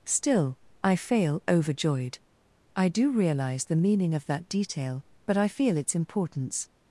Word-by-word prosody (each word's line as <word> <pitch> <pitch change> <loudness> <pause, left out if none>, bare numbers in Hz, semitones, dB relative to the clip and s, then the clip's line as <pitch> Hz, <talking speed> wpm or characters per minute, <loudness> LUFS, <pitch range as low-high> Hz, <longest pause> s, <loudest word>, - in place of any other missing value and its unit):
Still, 175 - +2 0.3
I 190 -1 +5
fail 175 - +1
overjoyed. 150 -6 +1 0.6
I 190 -1 +3
do 240 - +2
realize 140 - 0
the 165 - -1
meaning 185 0 +3
of 150 -2 -3
that 150 +5 -4
detail, 145 -10 -3 0.2
but 200 -1 +1
I 205 +1 +4
feel 230 - +1
its 145 +4 0
importance. 165 -6 -3
170 Hz, 150 wpm, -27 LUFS, 145-200 Hz, 0.6 s, I